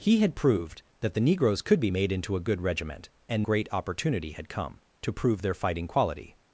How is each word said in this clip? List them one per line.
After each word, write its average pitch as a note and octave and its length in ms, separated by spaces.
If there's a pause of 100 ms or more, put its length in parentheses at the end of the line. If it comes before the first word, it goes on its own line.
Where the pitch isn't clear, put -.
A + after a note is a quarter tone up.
He G#3+ 200
had F#3 120
proved F2+ 480 (200)
that G#2+ 120
the A2 80
negroes C3 400
could G#3 180
be A2 120
made F#2 240
into F#2+ 240
a F2+ 40
good F#2 200
regiment, E2+ 480 (180)
and A2 160
great G#2+ 320
opportunity F#2 600
had D#2+ 180
come, - 320 (180)
to - 120
prove G#2+ 280
their F#2+ 140
fighting F2 320
quality. F2+ 500 (160)